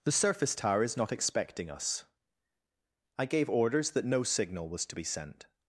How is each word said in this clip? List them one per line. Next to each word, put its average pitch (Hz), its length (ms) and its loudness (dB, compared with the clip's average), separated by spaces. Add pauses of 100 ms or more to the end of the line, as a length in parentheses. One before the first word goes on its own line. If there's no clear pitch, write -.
The 151 80 2
surface 180 440 2
tower 104 280 2
is 120 140 -2
not 113 140 0
expecting 101 580 -2
us. - 360 -6 (1120)
I 135 80 0
gave 147 240 2
orders 117 420 2
that 127 140 0
no 127 180 0
signal 90 440 -2
was 85 200 -4
to - 80 -14
be 85 100 -6
sent." - 420 -8 (220)